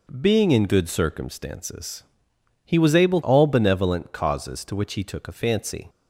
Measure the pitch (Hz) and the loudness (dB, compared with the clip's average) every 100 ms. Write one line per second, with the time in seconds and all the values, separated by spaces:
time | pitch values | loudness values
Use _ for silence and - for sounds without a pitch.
0 | _ 127 180 220 202 120 98 98 82 - | _ -2 2 4 4 4 4 0 0 -2
1 | 80 - 65 - 69 - - - 82 - | -2 -4 -12 -12 -14 -12 -14 -14 -14 -16
2 | _ _ _ _ _ _ _ 165 160 165 | _ _ _ _ _ _ _ 2 4 4
3 | 180 180 131 135 156 135 104 95 95 87 | 4 2 4 4 4 4 2 2 0 -2
4 | - - 80 71 69 64 - 101 101 - | -6 -6 -4 -4 -8 -14 -8 -6 -6 -6
5 | 92 76 - - 117 107 - - - _ | -8 -10 -12 -6 -4 -2 -6 -12 -14 _